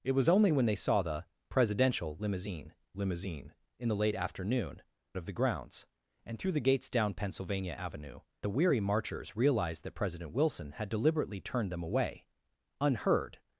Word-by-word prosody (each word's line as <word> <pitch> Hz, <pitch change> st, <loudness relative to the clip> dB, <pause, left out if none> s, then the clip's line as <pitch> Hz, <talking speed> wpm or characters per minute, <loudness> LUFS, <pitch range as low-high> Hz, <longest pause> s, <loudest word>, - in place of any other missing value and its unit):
It 135 Hz, -, +1 dB
was 135 Hz, +2 st, +4 dB
only 195 Hz, +1 st, +7 dB
when 135 Hz, -5 st, +4 dB
they 110 Hz, -2 st, +3 dB
saw 100 Hz, 0 st, +4 dB
the 80 Hz, -1 st, -4 dB, 0.2 s
Presidential 115 Hz, -, +2 dB
limousine 95 Hz, -7 st, -4 dB, 0.2 s
limousine, 95 Hz, -6 st, -4 dB, 0.3 s
in 120 Hz, -, -2 dB
the 110 Hz, -, +1 dB
late 105 Hz, +1 st, +2 dB
afternoon, 110 Hz, 0 st, -3 dB, 0.3 s
of -, -, -5 dB
the -, -, -5 dB
grounds, -, -, -2 dB, 0.4 s
and 115 Hz, -1 st, -8 dB
through 190 Hz, -, 0 dB
the 155 Hz, -5 st, +1 dB
gates 135 Hz, +1 st, +3 dB
down 110 Hz, -5 st, +2 dB
Pennsylvania 95 Hz, -1 st, -2 dB
Avenue, 75 Hz, 0 st, -8 dB, 0.2 s
the 105 Hz, -, -1 dB
weary 140 Hz, -, +4 dB
marchers 105 Hz, +1 st, -2 dB
realized 110 Hz, -, +2 dB
that -, -, -8 dB
President 85 Hz, -5 st, -4 dB
Wilson 120 Hz, -, +1 dB
had 105 Hz, -2 st, -6 dB
deliberately 115 Hz, -2 st, +1 dB
turned 115 Hz, -8 st, -2 dB
them 85 Hz, -1 st, -5 dB
away 80 Hz, -, -1 dB, 0.5 s
unheard! 140 Hz, -6 st, +1 dB
105 Hz, 165 wpm, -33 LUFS, 90-130 Hz, 0.5 s, only